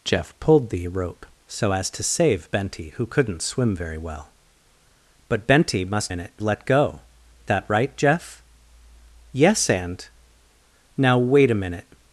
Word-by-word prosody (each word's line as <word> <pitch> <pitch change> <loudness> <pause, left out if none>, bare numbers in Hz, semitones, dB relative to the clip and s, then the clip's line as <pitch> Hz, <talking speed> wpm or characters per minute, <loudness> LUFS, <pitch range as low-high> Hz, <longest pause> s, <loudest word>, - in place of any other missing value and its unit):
"Jeff 80 +3 -2
pulled 150 -8 +4
the 90 -1 -5
rope 90 -1 -7 0.2
so 100 - -2
as 95 0 -2
to - - -9
save - - +1
Benty, 95 -5 -6
who 120 - -4
couldn't 105 - -2
swim 120 -6 -1
very 80 -3 -9
well. 80 -3 -13 1.0
But 115 -2 -3
Benty 135 - +3
must 105 -1 -3
minute 90 -2 -10
let 105 -1 -2
go. - - +1 0.4
That 95 -2 0
right, 130 +6 0
Jeff?" 140 - 0 0.9
"Yes, 170 +10 +4
and," 90 -1 -3 0.9
"Now 125 -2 +4
wait 135 0 +5
a 105 - -1
minute." 90 -2 -8
100 Hz, 145 wpm, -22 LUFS, 90-125 Hz, 1.0 s, wait